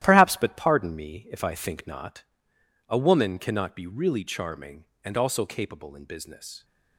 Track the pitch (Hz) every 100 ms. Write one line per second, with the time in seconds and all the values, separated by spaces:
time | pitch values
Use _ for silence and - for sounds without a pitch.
0 | - 196 185 - - - 165 147 90 80
1 | 76 85 160 - 90 82 - 78 - 69
2 | 82 - _ _ _ _ _ _ _ 120
3 | 147 180 101 90 - 104 92 - 87 110
4 | 185 120 90 - 85 73 71 73 _ _
5 | 98 113 127 - 101 - 101 76 73 71
6 | 71 82 82 78 - - _ _ _